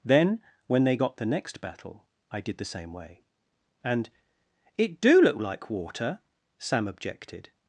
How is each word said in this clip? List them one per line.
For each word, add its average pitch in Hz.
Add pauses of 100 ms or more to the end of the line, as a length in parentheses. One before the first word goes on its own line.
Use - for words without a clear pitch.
Then, 165 (260)
when 127
they 131
got 127
the 113
next 151
battle, - (260)
I 104
did 95
the 101
same 85
way, 87 (580)
and" 120 (680)
"It 208
do 311
look 302
like 101
water," 113 (380)
Sam 110
objected. - (180)